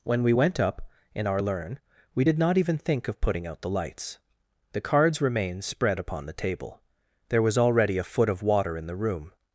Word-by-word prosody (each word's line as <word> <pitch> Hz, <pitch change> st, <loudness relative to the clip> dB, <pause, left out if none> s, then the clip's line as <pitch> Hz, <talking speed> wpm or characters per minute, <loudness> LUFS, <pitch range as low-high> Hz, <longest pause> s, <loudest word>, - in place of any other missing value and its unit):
When 120 Hz, 0 st, +1 dB
we 120 Hz, 0 st, +5 dB
went 130 Hz, +9 st, +3 dB
up, -, -, -1 dB, 0.2 s
in 105 Hz, -1 st, -3 dB
our 100 Hz, 0 st, +1 dB
learn, 100 Hz, +6 st, -4 dB, 0.3 s
we 130 Hz, -, +2 dB
did 160 Hz, +3 st, +4 dB
not 170 Hz, +3 st, +3 dB
even 170 Hz, -3 st, +2 dB
think 145 Hz, -4 st, -2 dB
of -, -, -6 dB
putting 85 Hz, 0 st, -2 dB
out 80 Hz, -, -11 dB
the 90 Hz, -, -5 dB
lights. 95 Hz, -5 st, -5 dB, 0.6 s
The -, -, -3 dB
cards 150 Hz, +1 st, +4 dB
remained 100 Hz, -8 st, -1 dB
spread -, -, 0 dB
upon 70 Hz, -, -8 dB
the 80 Hz, -, -10 dB
table. 95 Hz, -3 st, -6 dB, 0.5 s
There 115 Hz, -1 st, +4 dB
was 110 Hz, +1 st, +2 dB
already 115 Hz, -5 st, +4 dB
a 90 Hz, -, -1 dB
foot 115 Hz, +3 st, +1 dB
of 100 Hz, +1 st, -3 dB
water 100 Hz, -6 st, +2 dB
in 80 Hz, 0 st, -9 dB
the 85 Hz, -, -7 dB
room. 95 Hz, -5 st, -4 dB
105 Hz, 215 wpm, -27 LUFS, 95-130 Hz, 0.6 s, we